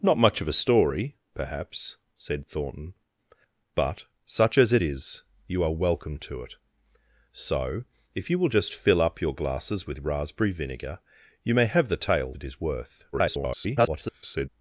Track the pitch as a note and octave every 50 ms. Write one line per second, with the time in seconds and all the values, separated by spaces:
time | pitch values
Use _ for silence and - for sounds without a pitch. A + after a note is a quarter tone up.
0 | - G3 E3 - A#2 G#2 - - D#2+ D#2 - - - - A#2+ A2+ F2 C#2+ C2+ E2
1 | A2+ D3 - _ _ _ _ - C2+ - C#2+ D2 - _ - - - - - _
2 | _ _ _ _ - - D2+ D2 C#2 _ - D#2 D2 C#2 - C#2 D2+ F2 - _
3 | _ _ _ _ _ _ _ _ _ _ _ _ _ _ _ - C#2 C2+ - -
4 | - _ _ _ _ - - - A2 A2 - C#3 B2+ G#2+ A#2+ A2+ F2+ D2+ C#2 C2+
5 | - - - - _ _ _ _ _ - F2+ F2+ E2+ D#2+ E2 D#2+ F2+ F2 E2+ -
6 | - D2+ D2+ D2 - - C#2+ B1 A#1+ - - _ _ _ _ _ _ _ _ _
7 | _ _ _ _ _ _ _ - - - D#2 C2+ C2 B1+ E2 G#2+ B2 _ _ _
8 | _ _ _ G2 F#2+ - E3+ F3+ F#3 D3 A2 G#2 - - - - - G2+ F#2 E2+
9 | E2 D#2+ - - E2+ D2+ C2+ C2+ D2+ C#2 C2+ - - - G#2 F#2+ - - C#2+ -
10 | C#2+ D#2 D2 D2 D2 - - - A2 G2+ F#2 E2 D2 C2 C2 B1 - C2 D2+ -
11 | _ _ _ _ _ _ _ _ _ - A#2 B2 A#2+ G#2+ - - - G#2 E2+ -
12 | - - F#2 D2+ C2 C2 B1+ C2 - C2+ - _ D#2+ D#2 C#2+ A#1+ A#1 - - -
13 | - _ - C#2 F#2 D#2+ - C#2+ C#2 C2 B1+ - - G2 C3 - - - D2+ -
14 | - - _ _ - - - - C#2 C2+ _ _